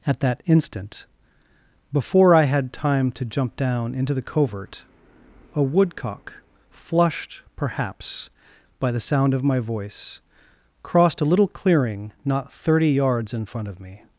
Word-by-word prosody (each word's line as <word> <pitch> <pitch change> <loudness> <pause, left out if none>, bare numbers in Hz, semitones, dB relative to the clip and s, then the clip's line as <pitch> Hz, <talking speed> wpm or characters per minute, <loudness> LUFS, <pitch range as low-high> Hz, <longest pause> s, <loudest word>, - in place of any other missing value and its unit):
At 140 - 0
that 125 -3 0
instant, 110 - 0 0.9
before 180 +6 +6
I 160 -1 +8
had 135 -2 0
time 135 -3 0
to 130 +1 -7
jump 120 +1 -3
down 125 -3 -2
into 135 +2 -2
the 130 - -3
covert, 110 -10 -3 0.7
a 150 - +1
woodcock, 175 +6 -1 0.4
flushed, 170 -2 -1
perhaps, - - -6 0.5
by 130 -2 0
the 120 -1 -3
sound 135 +1 +2
of 130 - -3
my 135 -2 +2
voice, 110 -3 -8 0.6
crossed 170 -3 +3
a 150 - +1
little 190 +6 +4
clearing 120 - 0
not 135 -1 -3
thirty 160 -1 +2
yards 125 -5 0
in 110 -2 -4
front 110 0 -8
of 95 -3 -12
me. 95 +1 -17
135 Hz, 145 wpm, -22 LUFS, 115-150 Hz, 0.9 s, I